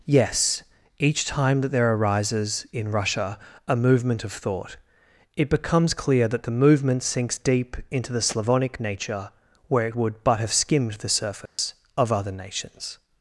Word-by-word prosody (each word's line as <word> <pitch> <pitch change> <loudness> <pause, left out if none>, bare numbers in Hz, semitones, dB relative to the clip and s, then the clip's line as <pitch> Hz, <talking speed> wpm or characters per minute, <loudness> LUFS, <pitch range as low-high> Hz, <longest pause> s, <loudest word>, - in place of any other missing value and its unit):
Yes, 135 -8 +3 0.3
each 150 +2 +2
time 135 -1 +1
that 135 0 -2
there 120 -4 +3
arises 105 0 0
in 110 -4 -5
Russia 100 -1 -1 0.3
a 140 - +2
movement 125 -1 +2
of 110 - -8
thought, - - -6 0.6
it 150 -4 0
becomes 165 +2 +2
clear 125 -5 +2
that 120 +1 -3
the 120 - -5
movement 135 0 +4
sinks 125 -2 -1
deep 125 -2 0 0.2
into 125 -3 -4
the 120 - -1
Slavonic 125 +5 +1
nature 100 -2 -5 0.4
where 120 -4 +2
it 115 +1 -8
would 110 -2 -3
but 115 - +3
have 110 -1 -3
skimmed 130 -9 +3
the 110 - -9
surface - - -1 0.2
of 115 -2 +2
other 100 -2 -2
nations. 95 0 -8
120 Hz, 160 wpm, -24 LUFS, 110-130 Hz, 0.6 s, movement